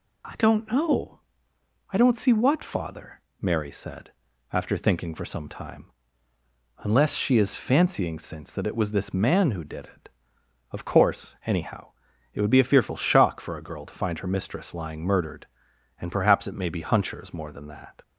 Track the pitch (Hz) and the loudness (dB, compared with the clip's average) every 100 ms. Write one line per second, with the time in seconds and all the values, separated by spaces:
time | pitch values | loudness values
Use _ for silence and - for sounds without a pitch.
0 | _ _ - - 220 220 - 247 330 254 | _ _ -18 2 4 4 2 0 2 0
1 | 73 - _ _ _ _ _ _ _ 196 | -2 -14 _ _ _ _ _ _ _ 4
2 | 247 240 - 220 247 302 - 196 - - | 4 4 2 4 4 0 -2 -4 -4 -10
3 | - - _ _ 95 85 73 - - 71 | -16 -20 _ _ 0 0 -2 -10 -12 -12
4 | - _ _ _ _ 92 - 92 - 87 | -16 _ _ _ _ -2 0 0 2 0
5 | 87 78 87 85 76 - 76 76 - _ | -2 -8 -8 -8 -8 -10 -12 -12 -20 _
6 | _ _ _ _ _ _ _ _ 104 113 | _ _ _ _ _ _ _ _ 0 2
7 | 151 - - 120 101 - - 139 175 - | 2 0 2 4 4 -2 0 2 4 0
8 | 85 80 - 78 76 - 101 113 104 104 | -4 -4 -8 -10 -8 -4 -4 0 0 0
9 | - 92 113 185 175 98 78 73 - - | 0 0 2 2 2 -2 -6 -12 -14 -20
10 | - _ _ _ _ _ _ 107 - 165 | -20 _ _ _ _ _ _ -12 2 4
11 | 98 - - - - 95 78 - - _ | 4 0 -12 -10 -2 -2 -2 -12 -16 _
12 | _ _ _ - 104 131 123 139 - - | _ _ _ -2 4 4 6 4 4 -6
13 | - 135 117 - - 80 78 78 73 - | 2 4 4 2 -10 -10 -8 -10 -10 -4
14 | 92 82 92 95 - 80 - 85 80 78 | -4 -2 -2 -2 -2 -10 -8 -8 -6 -4
15 | 87 98 80 73 - _ _ _ _ _ | 0 0 0 -10 -20 _ _ _ _ _
16 | 87 98 98 101 - - 90 82 - 110 | -6 0 2 2 0 -4 -4 -4 0 0
17 | - 78 - 85 78 71 73 73 71 - | 0 -8 -10 -10 -8 -10 -14 -14 -18 -20
18 | _ | _